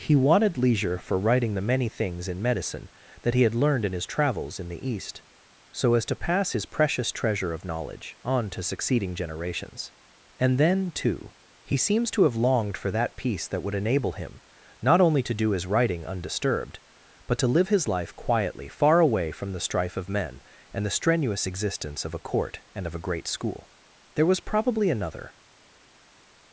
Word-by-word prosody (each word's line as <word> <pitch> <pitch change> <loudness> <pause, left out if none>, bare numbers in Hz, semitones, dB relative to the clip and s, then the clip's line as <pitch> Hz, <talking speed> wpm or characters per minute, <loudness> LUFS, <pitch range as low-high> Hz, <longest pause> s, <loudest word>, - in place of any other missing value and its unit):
He 150 - +5
wanted 165 +7 +5
leisure 110 -8 +2
for 95 - -2
writing 115 +2 +2
the 95 - -2
many 125 +4 +1
things 90 -5 -4
in 90 +1 -5
medicine 125 +1 -2 0.3
that 120 +1 0
he 125 - +6
had 115 -2 +3
learned 130 -1 +2
in 95 - -2
his 90 -1 -3
travels 145 -9 -1
in 90 - -7
the 85 +10 -7
East, 110 -6 -6 0.5
so 120 - +2
as 115 -1 +2
to - - -1
pass 180 +2 0
his 110 -5 -1
precious 145 -4 +1
treasure 100 -6 -1
of 80 +3 -8
knowledge 80 -2 -8
on 125 -4 0
to 90 - -6
succeeding 100 -1 0
generations; 85 0 -6 0.5
and 130 0 +3
then, 180 +5 +3
too, - - -3 0.3
he - - 0
seems 215 - +3
to 200 - +5
have 120 -7 +2
longed 115 -5 +2
for - - -3
that - - -1
peace - - -2
that - - -4
would 100 +1 -4
enable 115 +7 +1
him - - -11 0.4
not 165 - +6
only 155 -6 +5
to 120 -1 -3
do 110 0 +1
his 95 -3 -1
writing 95 -5 +1
undisturbed, 95 0 -3 0.5
but - - +1
to 125 - +2
live 175 +9 +4
his 200 -6 +3
life 90 -2 -3
quietly 70 0 -1
far 155 +4 +5
away 110 - +3
from 100 +4 -7
the 90 -2 -2
strife 90 +1 -2
of 95 0 -5
men 90 -10 -4 0.3
and 100 - -3
the 105 - +2
strenuous 145 - +1
existence 95 -6 -4
of - - -7
a - - -5
court - - -3
and - - -7
of - - -6
a - - -8
great - - -4
school. - - -4 0.5
There 155 - +4
was 185 +1 +4
probably 215 -2 +1
another 110 -10 -4
115 Hz, 190 wpm, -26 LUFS, 95-145 Hz, 0.5 s, he